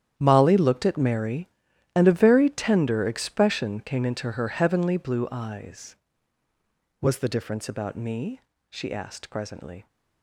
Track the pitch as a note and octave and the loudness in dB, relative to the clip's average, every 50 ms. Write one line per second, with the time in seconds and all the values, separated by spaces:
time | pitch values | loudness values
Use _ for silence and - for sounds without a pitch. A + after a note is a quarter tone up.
0 | _ _ _ _ C#3 C#3 C3+ C3+ C3+ D#3 F#3+ G3+ E3+ B2+ B2+ - - G3 - D#3 | _ _ _ _ 4 6 6 8 8 6 6 4 4 2 0 2 -2 -2 0 0
1 | C3+ B2 A#2 A2 A2 A2 A#2 D#3 F3+ _ _ _ _ _ _ _ _ _ _ F3+ | 0 0 0 -2 -4 -4 -6 -8 -10 _ _ _ _ _ _ _ _ _ _ 4
2 | F#3 F#3 F3+ - A3 A3 A#3+ C4 C#4+ C#4 - - - - A3 F#3 D3+ B2 A2+ A2 | 6 6 6 6 6 6 8 6 4 2 0 -4 -2 0 2 2 2 2 0 0
3 | G2+ A2 A#2 - - - _ - G#3 G#3+ - - C3 G#2+ G2+ G#2+ _ - C3+ B2+ | -2 -2 -4 -6 -10 -8 _ 2 2 2 2 -2 -4 -6 -6 -8 _ -6 -4 -2
4 | B2 B2 B2 - - B2 A2 B2+ A#2 A2 - - E3+ E3+ F3+ F3+ F3 F3+ F3+ F3 | -2 -2 -4 -4 -6 -8 -4 -4 -6 -4 0 0 0 0 2 0 0 0 -2 -4
5 | - B2+ B2 A#2+ A#2+ - - B2 A2+ A2+ G#2+ G2+ G2+ - - - - - - _ | -4 -4 -4 -4 -4 -4 -6 -8 -8 -8 -10 -12 -14 -16 -18 -20 -20 -20 -20 _
6 | _ _ _ _ _ _ _ _ _ _ _ _ _ _ _ _ _ _ _ _ | _ _ _ _ _ _ _ _ _ _ _ _ _ _ _ _ _ _ _ _
7 | - C#3 C3 - - A#2 B2 A#2 - - G#2+ A2 - - A2 A2+ G#2 G2+ - - | -2 -2 -2 -2 -4 -4 -4 -4 -4 -6 -8 -8 -8 -10 -10 -8 -8 -8 -8 -8
8 | A#2 A#2 A2+ A2+ C3 G#3 B3+ - _ _ _ _ _ _ - - - - - G#2 | -8 -8 -6 -6 -8 -8 -10 -14 _ _ _ _ _ _ -14 -12 -10 -8 -8 -10
9 | G2 G#2+ - - - _ - A2 G#2+ - G2+ - - D#2 F2 F#2 - _ _ _ | -10 -12 -16 -18 -20 _ -10 -10 -10 -10 -14 -16 -14 -16 -16 -16 -20 _ _ _
10 | _ _ _ _ | _ _ _ _